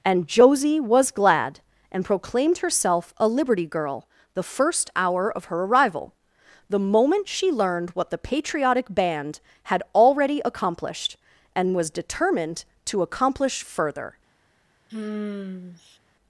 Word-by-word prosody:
And 180 -3 +1
Josie 280 - +6
was 260 0 +4
glad, 200 -1 +3 0.3
and 185 -1 -4
proclaimed 245 - 0
herself 185 - +1
a 220 - +3
Liberty 230 - 0
Girl 150 -4 -6 0.3
the 185 - -4
first 270 - 0
hour 180 +3 0
of - - -9
her 175 -1 -4
arrival, 250 +8 +2 0.6
the 205 - 0
moment 250 - +3
she 380 -2 0
learned 180 - -1
what 175 0 -5
the 170 - -4
patriotic 255 - -1
band 165 -7 -3 0.2
had 185 -1 -1
already 275 +7 +5
accomplished 185 -7 -4 0.4
and 185 0 0
was 170 -3 -2
determined 170 - -3 0.2
to 200 - -2
accomplish 265 +7 -1
further. - - -6
205 Hz, 120 wpm, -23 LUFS, 180-270 Hz, 0.6 s, Josie